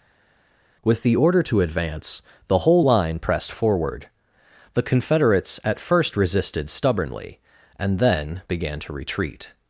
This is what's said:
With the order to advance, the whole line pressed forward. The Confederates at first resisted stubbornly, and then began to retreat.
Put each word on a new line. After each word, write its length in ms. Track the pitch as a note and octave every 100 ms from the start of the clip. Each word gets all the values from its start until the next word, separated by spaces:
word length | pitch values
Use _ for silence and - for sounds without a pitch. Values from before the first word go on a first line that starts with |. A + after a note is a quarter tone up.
| _ _ _ _ _ _ _ _
With 200 | A2+ A2+
the 120 | B2
order 280 | A2 D#3+ F3
to 180 | - G#2+
advance, 600 | E2+ E2 E2 D2+ - - _ _ -
the 120 | A2+
whole 260 | - F3
line 360 | C#3 A2+ E2 E2
pressed 320 | - D#2+ -
forward. 580 | - A2+ F#2+ D2+ B1 - _ _ _ _ _ _
The 80 | -
Confederates 760 | - B2+ - D#3 C3 F#2+ - -
at 160 | A2+ G#2
first 380 | - F3 D3+ G2+
resisted 500 | F#2 F#2+ - E2 D2
stubbornly, 720 | - C3+ G#2 D2 A1 - - _ _ _ -
and 200 | G2 F#2
then 440 | A#2+ E2 D2 F2 -
began 340 | F2 D#2+ D2
to 120 | -
retreat. 600 | D2 C2 - F2 - - _